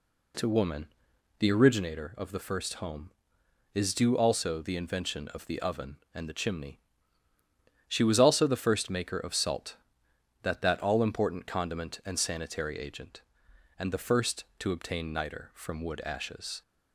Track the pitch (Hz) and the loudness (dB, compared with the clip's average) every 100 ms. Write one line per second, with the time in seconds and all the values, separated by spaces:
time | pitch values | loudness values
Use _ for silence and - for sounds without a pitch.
0 | _ _ _ - 117 110 90 76 78 _ | _ _ _ -4 2 4 2 -2 -8 _
1 | _ _ _ _ 107 104 131 110 85 80 | _ _ _ _ 2 8 8 8 -4 -6
2 | 76 - 95 95 - 95 - - 90 76 | -10 -8 -6 -6 -4 -4 -4 -6 -8 -8
3 | 82 _ _ _ _ _ _ 101 98 - | -12 _ _ _ _ _ _ 0 0 4
4 | 120 120 113 110 90 80 82 87 87 92 | 4 6 4 4 0 -4 -2 -4 -2 -4
5 | 87 76 73 - - 82 92 73 69 71 | -4 -6 -8 -12 -8 -4 -2 -4 -10 -14
6 | _ - 82 - 117 87 69 67 _ _ | _ -10 -8 -2 -2 -2 -8 -14 _ _
7 | _ _ _ _ _ _ _ _ _ - | _ _ _ _ _ _ _ _ _ 2
8 | 113 107 135 151 151 127 120 107 - 92 | 4 8 8 8 2 2 2 0 0 -4
9 | 87 95 90 - - 65 - - _ _ | -4 -6 -4 -2 -2 -4 -8 -18 _ _
10 | _ _ _ _ 95 90 92 87 98 113 | _ _ _ _ -4 0 0 2 2 4
11 | 110 - 101 87 - 95 87 82 82 - | 2 2 -2 -2 -4 -4 -2 -4 -8 -10
12 | - 90 - 82 80 - 76 - 73 - | -6 -4 -2 -4 -6 -6 -6 -6 -10 -12
13 | - - _ _ _ - _ - 95 95 | -16 -18 _ _ _ -20 _ -6 -4 -4
14 | - 120 123 - - _ 98 85 - 85 | 2 2 2 -6 -12 _ -4 -4 -4 -6
15 | 80 78 76 - - - - 80 82 76 | -2 -4 -4 -8 -14 -14 -10 -6 -6 -6
16 | 76 69 - - - - _ _ _ | -8 -8 -10 -10 -12 -12 _ _ _